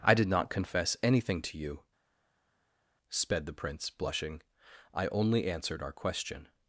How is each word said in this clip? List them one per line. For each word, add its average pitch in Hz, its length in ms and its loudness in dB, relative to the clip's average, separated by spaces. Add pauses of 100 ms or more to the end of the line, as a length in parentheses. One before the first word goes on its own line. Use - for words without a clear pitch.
"I 110 100 8
did 110 140 6
not 92 220 2
confess - 540 0
anything 117 400 4
to - 140 -10
you," 76 260 -6 (1300)
sped 80 400 -2
the 76 60 -8
prince, - 380 -8
blushing. 78 520 -6 (500)
"I 92 160 -2
only 110 420 2
answered 80 320 -4
our 71 100 -8
question." - 560 -6 (200)